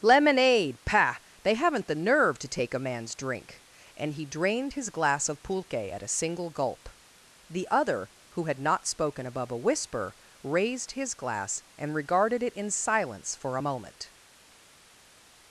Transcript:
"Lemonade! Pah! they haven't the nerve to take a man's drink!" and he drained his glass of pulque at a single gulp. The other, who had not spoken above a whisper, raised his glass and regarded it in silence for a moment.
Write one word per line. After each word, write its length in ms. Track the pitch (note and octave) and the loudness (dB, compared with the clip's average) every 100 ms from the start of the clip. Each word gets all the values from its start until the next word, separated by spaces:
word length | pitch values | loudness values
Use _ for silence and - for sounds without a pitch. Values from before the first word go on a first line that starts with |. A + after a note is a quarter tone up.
"Lemonade! 800 | G#3 C4+ D4 C4+ B3+ A#3+ D#3 A#2+ | 8 8 8 6 6 6 2 -2
Pah! 340 | - G#3 C#3+ - - - | 0 4 4 0 -14 -2
they 100 | F#3+ | 0
haven't 320 | A3 E4+ C4+ - | 2 2 0 -2
the 60 | |
nerve 460 | D3+ F#3 D4 G#3 C3 | -2 2 4 4 0
to 80 | C3+ | -6
take 260 | - A#2+ | -4 -2
a 60 | B2+ | -2
man's 340 | C3 A#2+ A2+ | -4 -6 -8
drink!" 500 | - C3+ A#2 - - - - - | -8 -6 -6 -8 -20 -20 -20 -20
and 180 | - D3+ | -8 -6
he 120 | D3 | -6
drained 480 | C#3+ D3+ F#3 A#3 C4+ | -8 -2 0 0 -4
his 180 | C#4 A3 | -6 -8
glass 380 | D#3+ D3+ C#3+ - | 0 2 2 -2
of 160 | D3 | -6
pulque 300 | - F#3+ F3+ | -4 -6 -4
at 280 | B2 G2 G2+ | -6 -6 -8
a 60 | G2+ | -6
single 420 | - E3 E3+ E3+ | -4 -4 -4 -6
gulp. 380 | D3+ B2+ - - - - - - - - | -2 -4 -4 -16 -20 -20 -20 -20 -20 -8
The 180 | E3+ F3+ | -6 0
other, 400 | B3+ C4+ A#2+ F#2 - - | 2 2 -2 -4 -14 -10
who 160 | - D#3+ | -6 -4
had 140 | C3 | -2
not 260 | C#3+ F3 - | 0 0 -2
spoken 400 | - D3+ C#3 B2+ | -2 -2 -2 -8
above 260 | B2+ A#2+ | -6 -6
a 60 | A#2+ | -2
whisper, 580 | E3 D4+ - B2 F#2+ - - - | 0 0 -4 -4 -6 -8 -20 -12
raised 500 | C3+ E3 A3 B3+ - | -2 0 0 -4 -8
his 220 | C4 C4+ | -8 -8
glass 500 | - B2+ G#2+ G2 - - - | -6 -4 -2 -4 -6 -10 -8
and 160 | D3 | -4
regarded 480 | D3+ C#3+ F3+ A3 A#3+ | -4 0 2 2 0
it 120 | A#3+ | -2
in 180 | - G#3 | -4 -6
silence 640 | - - A3 D#3 G2 - | -4 0 0 0 -6 -10
for 220 | - C3+ B2+ | -6 -4 -2
a 60 | |
moment. 520 | C#3+ B2+ F#2 - - - - - - - - - - - - - - - - | -2 -4 -8 -16 -18 -18 -20 -20 -20 -20 -20 -20 -20 -20 -20 -20 -20 -20 -20